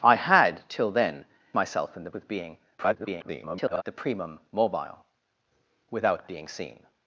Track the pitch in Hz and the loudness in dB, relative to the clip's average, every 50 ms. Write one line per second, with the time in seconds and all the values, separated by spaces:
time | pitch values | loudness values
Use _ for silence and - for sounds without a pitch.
0 | - 120 120 113 - 170 190 185 135 87 82 - - _ - - 120 104 95 120 | 10 8 6 6 6 6 6 8 8 6 2 -2 -14 _ -2 -2 -2 0 2 2
1 | 117 85 73 71 - _ _ _ _ _ - 101 98 - - - 73 - - 92 | 2 0 -2 -8 -16 _ _ _ _ _ -2 -2 -2 0 -2 -4 -4 -4 -8 -14
2 | 82 87 - 98 - - 107 95 85 82 78 _ _ _ _ - - - - - | -14 -12 -12 -14 -10 -8 -8 -8 -8 -10 -16 _ _ _ _ -2 -2 -2 0 0
3 | - 104 92 85 - - 82 65 - 80 87 92 - 131 - - - - - - | -4 -8 -8 -8 -8 -10 -12 -10 -8 -10 -6 -4 -4 -2 -2 -4 -6 -8 -12 -6
4 | - 143 117 95 85 82 78 78 _ _ - 104 113 104 92 80 73 - - - | -4 -4 -4 -4 -6 -10 -10 -16 _ _ 0 0 0 0 0 -6 -8 -8 -14 -20
5 | _ _ _ _ _ _ _ _ _ _ _ _ _ _ _ _ _ _ 117 110 | _ _ _ _ _ _ _ _ _ _ _ _ _ _ _ _ _ _ -6 0
6 | 104 104 90 - - - 90 78 78 - - - 87 65 57 - _ _ _ _ | 2 2 0 0 -4 -12 -12 -12 -12 -12 -10 -10 -10 -12 -12 -20 _ _ _ _
7 | _ | _